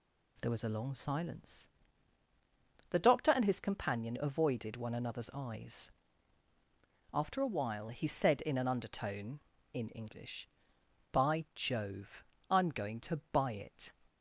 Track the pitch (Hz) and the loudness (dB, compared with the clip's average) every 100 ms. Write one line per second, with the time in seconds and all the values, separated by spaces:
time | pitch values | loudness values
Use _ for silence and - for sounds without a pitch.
0 | _ _ _ - 120 113 113 110 131 135 | _ _ _ -6 0 0 0 -4 -4 -4
1 | - 143 170 - - - - _ _ _ | -2 -4 -6 -8 -4 -4 -4 _ _ _
2 | _ _ _ _ _ _ _ - _ 175 | _ _ _ _ _ _ _ -20 _ 4
3 | 226 240 - 269 202 185 - 196 - 120 | 6 6 6 6 4 2 0 -2 -2 -2
4 | 113 120 147 139 156 123 110 120 120 117 | -2 -2 -2 2 2 2 -4 -4 -4 -2
5 | 120 120 117 139 131 110 117 - - _ | -2 0 0 0 -8 -8 -6 -6 -6 _
6 | _ _ _ _ _ _ _ _ _ _ | _ _ _ _ _ _ _ _ _ _
7 | _ 143 156 - 269 180 123 107 107 - | _ -4 -2 -2 -2 0 -2 -2 -6 -4
8 | 151 - 185 139 156 131 127 127 110 - | 2 6 6 4 0 0 2 0 -2 -4
9 | 107 101 104 147 _ _ _ 127 113 120 | -4 -6 -8 -10 _ _ _ -6 -6 -8
10 | 110 - - - - _ _ _ _ _ | -12 -12 -12 -12 -14 _ _ _ _ _
11 | _ 135 139 160 156 - - 120 101 98 | _ 2 4 2 -4 -6 -2 -2 -2 -6
12 | 98 - - _ _ 190 180 127 104 113 | -10 -16 -20 _ _ 2 2 -2 -4 -4
13 | - 156 _ 143 135 101 - - - _ | -4 -4 _ 0 0 -4 -10 -2 -2 _
14 | _ _ | _ _